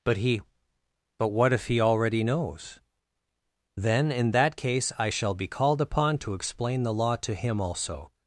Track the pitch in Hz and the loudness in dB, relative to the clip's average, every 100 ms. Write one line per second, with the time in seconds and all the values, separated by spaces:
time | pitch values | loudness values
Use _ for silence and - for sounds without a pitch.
0 | - 113 120 113 - _ _ _ _ _ | 0 2 2 0 -4 _ _ _ _ _
1 | _ _ 110 107 123 123 - 117 113 110 | _ _ -2 4 4 2 0 2 4 4
2 | 113 110 110 151 120 78 - - _ _ | 2 2 0 0 -2 -8 -16 -20 _ _
3 | _ _ _ _ _ _ _ - 110 117 | _ _ _ _ _ _ _ -4 0 2
4 | 151 123 117 117 151 - 127 127 - - | 2 2 2 4 2 0 -2 -2 -2 -2
5 | 110 - 107 92 98 - 139 147 143 - | -2 0 -2 -2 -6 0 2 2 0 0
6 | 151 151 - 95 - - 120 131 117 110 | 0 0 -4 -6 -6 -4 -2 0 -2 0
7 | 117 120 - 101 120 107 92 85 - 78 | 0 0 -4 -2 -2 0 -2 -4 -6 -8
8 | 71 _ | -12 _